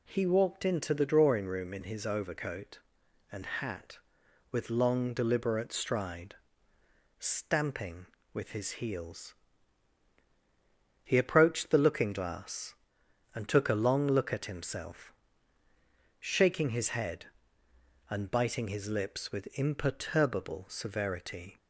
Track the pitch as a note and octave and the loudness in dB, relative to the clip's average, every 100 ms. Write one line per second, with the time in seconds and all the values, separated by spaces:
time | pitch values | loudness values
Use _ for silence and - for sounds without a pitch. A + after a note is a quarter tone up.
0 | - - F#3 F#3 F#3+ - F#3 E3+ - D3 | -2 0 4 4 4 2 0 0 0 0
1 | C#3 D#3 D3+ A2+ F#2+ F#2 F2+ F#2+ G2 A2 | 4 8 8 6 0 -4 -4 -8 -6 -6
2 | G#2+ G#2 F2+ E2 G2 F2+ G2+ - _ _ | -2 -2 -4 -6 -6 -8 -10 -20 _ _
3 | _ _ _ G2 F#2+ - C3 F#2+ - - | _ _ _ -10 -6 -6 -6 -8 -12 -20
4 | _ _ _ _ _ A#2+ - A#2 B2 B2+ | _ _ _ _ _ -4 -2 2 2 2
5 | B2 A#2+ A#2 A#2 A#2+ A2 A#2 - - A2+ | -2 0 0 2 0 -2 -4 -8 -4 -2
6 | F#2+ E2+ F#2 - _ _ _ _ _ _ | -4 -8 -12 -18 _ _ _ _ _ _
7 | _ _ - - - D#3 D3 C3+ F#2+ E2+ | _ _ -8 -8 0 0 0 -4 -8 -10
8 | F#2 _ _ A#2 A2 G#2+ G2 - A#2 F#2 | -18 _ _ -10 -8 -8 -8 -6 -6 -6
9 | E2+ E2+ - _ _ _ _ _ _ _ | -8 -14 -18 _ _ _ _ _ _ _
10 | _ _ _ _ _ _ _ _ _ _ | _ _ _ _ _ _ _ _ _ _
11 | - B2+ B2+ D#3 E3 E3 - D3 D3 - | 2 2 6 6 6 4 2 4 4 4
12 | G#2+ G2 F2 E2+ F#2+ - - - _ _ | -2 -2 -4 -6 -10 -12 -12 -16 _ _
13 | _ _ _ A2+ G#2 D3 C3+ G#2+ A#2+ C3+ | _ _ _ -10 2 4 4 2 4 4
14 | C#3+ C3+ - A2 - F2+ - G2 E2 - | 4 2 2 -6 -6 -10 -8 -8 -8 -14
15 | - _ _ _ _ _ _ _ _ _ | -20 _ _ _ _ _ _ _ _ _
16 | _ _ - - F#3 F3+ D3 A#2 G#2+ A#2+ | _ _ -6 4 4 4 -2 -2 -4 -4
17 | G2+ E2 - _ _ _ _ - _ _ | -4 -6 -16 _ _ _ _ -20 _ _
18 | - G2+ G2 A#2+ A#2+ - A2 G#2 G2+ G#2+ | -8 -6 0 0 0 -2 -4 -6 -4 -4
19 | G2 - - G2+ - - C#3+ C#3+ C#3+ - | -4 -8 -8 -8 -8 -4 -2 0 -2 -2
20 | - D#3+ C#3+ G#2 F2 E2 - - G#2+ G#2 | -2 2 2 2 -4 -10 -10 -10 -6 -2
21 | G2+ F2 - F#2 F#2 - | -2 -4 -8 -12 -14 -18